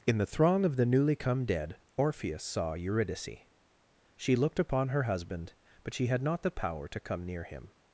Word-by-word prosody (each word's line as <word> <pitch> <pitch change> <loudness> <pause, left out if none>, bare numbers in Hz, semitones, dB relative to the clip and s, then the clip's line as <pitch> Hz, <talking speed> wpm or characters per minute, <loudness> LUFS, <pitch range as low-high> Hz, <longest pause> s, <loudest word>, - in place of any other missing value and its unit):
In 120 -2 +5
the 100 - +3
throng 175 - +5
of 150 -8 +1
the 125 - +5
newly 135 +5 +5
come 130 -2 0
dead 80 -6 -2 0.2
Orpheus 135 - -1
saw 80 -1 -2
Eurydice. 100 +7 -3 0.7
She 130 - +3
looked 150 +8 +1
upon 135 -6 +2
her 145 +2 +2
husband, 90 -5 -4 0.3
but - - -8
she 125 - 0
had 125 +1 +1
not 165 +4 0
the 185 - +1
power 80 - -5
to - - -7
come 90 -1 -6
near 90 -2 -7
him. - - -14
125 Hz, 195 wpm, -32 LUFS, 90-145 Hz, 0.7 s, In